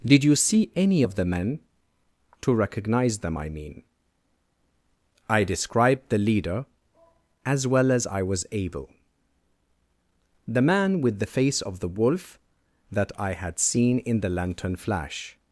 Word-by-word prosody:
"Did 140 +3 +7
you 150 0 +6
see 215 +9 +4
any 180 -4 +4
of 110 -6 +1
the 95 - 0
men? 90 - -2 0.8
To 130 - +2
recognize 110 +2 0
them, 85 -4 -5
I 75 0 -7
mean?" 75 -2 -13 1.5
I 110 -1 +4
described 120 +8 +1
the 110 - +2
leader 105 +2 -1 0.8
as 135 0 0
well 130 0 +4
as 125 -2 +2
I 95 -1 -4
was 95 -1 -2
able 90 -10 -6 1.6
the 125 +2 +1
man 190 +3 +3
with 120 -5 0
the 110 - -2
face 135 +3 +1
of 95 -2 -10
the 90 - -4
wolf 120 - -1 0.5
that 100 -1 -2
I 100 -2 -3
had 90 -2 -9
seen 120 +4 +3
in 115 -2 -2
the 100 -2 -3
lantern 90 +1 -4
flash. 85 - -6
110 Hz, 145 wpm, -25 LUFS, 95-130 Hz, 1.6 s, Did